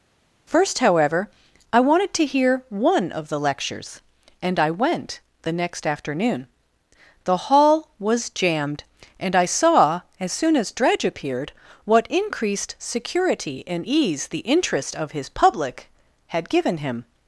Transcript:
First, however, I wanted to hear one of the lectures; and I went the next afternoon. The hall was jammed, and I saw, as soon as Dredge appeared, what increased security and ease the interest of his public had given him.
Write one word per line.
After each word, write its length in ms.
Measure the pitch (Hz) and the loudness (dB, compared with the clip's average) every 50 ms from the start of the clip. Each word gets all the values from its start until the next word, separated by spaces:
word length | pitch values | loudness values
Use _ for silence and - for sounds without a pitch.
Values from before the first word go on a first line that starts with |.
| _ _ _ _ _ _ _ _ _ - | _ _ _ _ _ _ _ _ _ 0
First, 300 | - 320 392 - - - | 2 2 2 2 0 2
however, 500 | 254 214 175 165 151 143 160 170 202 - _ _ _ _ _ _ _ _ - | 4 4 4 4 2 2 2 -2 -4 -4 _ _ _ _ _ _ _ _ 2
I 60 | 233 | 4
wanted 340 | 254 277 311 359 403 370 - | 4 6 4 4 2 0 0
to 120 | - 320 | -2 -2
hear 380 | 262 - 269 254 254 262 262 254 _ | 0 2 2 2 2 2 0 -4 _
one 420 | 208 196 233 320 392 320 190 143 | -4 0 2 2 2 2 0 -2
of 160 | - 160 156 151 | -6 -8 -8 -6
the 100 | 156 147 | -6 -2
lectures; 640 | 147 143 135 - - - 113 98 - - - - _ _ _ _ _ _ _ _ | 0 -2 -2 -2 -6 -8 -8 -10 -12 -16 -18 -20 _ _ _ _ _ _ _ _
and 180 | - 180 185 175 | -4 -2 0 0
I 120 | 156 156 | 0 0
went 500 | 165 180 247 320 330 165 - - - - _ _ _ _ | 0 0 0 0 0 -4 -6 -10 -16 -16 _ _ _ _
the 100 | - 165 | -6 -4
next 340 | 165 175 175 175 - - - | -4 -2 -4 -6 -8 -6 -4
afternoon. 640 | 156 147 - - 156 143 160 214 247 185 127 131 _ _ _ _ _ _ _ _ _ _ _ - _ _ _ _ | -4 -4 -4 -6 -8 -4 -2 -2 -2 -2 -4 -8 _ _ _ _ _ _ _ _ _ _ _ -20 _ _ _ _
The 260 | - 180 180 - - | -2 -2 -2 0 4
hall 400 | 269 285 294 302 311 320 311 _ _ _ | 4 6 6 6 4 2 0 _ _ _
was 320 | 196 214 233 240 - - | -2 -2 -2 -2 -2 -8
jammed, 540 | _ - 185 180 160 151 143 143 147 - - _ _ _ - _ _ - | _ -2 0 0 0 0 -2 -4 -6 -8 -12 _ _ _ -20 _ _ -8
and 160 | - 190 180 | -6 0 2
I 80 | 185 180 | 2 2
saw, 560 | 170 - - - 330 330 254 160 147 165 175 - _ _ _ | 2 0 2 2 4 6 6 4 4 2 -4 -8 _ _ _
as 140 | 185 175 | -8 -6
soon 240 | - - 320 320 320 | -4 -2 0 2 2
as 160 | 277 196 - | 2 0 -2
Dredge 320 | - - 240 160 403 - - | -2 0 2 2 2 0 -2
appeared, 480 | 185 - - - 139 127 123 147 - - _ - - - _ _ | -4 -4 -4 -8 -6 -6 -6 -6 -8 -12 _ -20 -20 -20 _ _
what 260 | 202 220 226 220 - | 4 4 4 4 2
increased 680 | 262 359 415 415 - - 226 208 202 196 - - - _ | -2 -2 -2 -2 -4 -4 -2 -2 -2 -4 -6 -10 -14 _
security 840 | - - - 240 - - - - 370 349 233 - - 160 131 131 - | -12 -8 -8 -8 -8 -2 -2 0 0 0 0 -2 -4 -8 -8 -10 -8
and 180 | - 175 170 | -8 -8 -6
ease 460 | - 208 277 320 294 196 151 139 - | -4 0 0 0 2 0 -2 -4 -6
the 160 | - - 156 - | -8 -8 -8 -2
interest 540 | 214 277 359 349 - - 143 131 - - | 0 0 2 2 0 -4 -4 -4 -6 -8
of 140 | 147 156 143 | -8 -8 -6
his 180 | - 151 131 - | -6 -8 -10 -8
public 600 | _ - 339 370 - 185 147 127 - - - _ _ _ _ _ _ _ _ | _ 2 2 2 2 0 -6 -6 -6 -12 -20 _ _ _ _ _ _ _ _
had 220 | _ - 165 170 - | _ -6 -6 -4 0
given 300 | - 349 339 285 180 156 | -2 0 0 0 -4 -2
him. 260 | 147 139 120 233 - _ _ _ _ | -4 -6 -6 -6 -10 _ _ _ _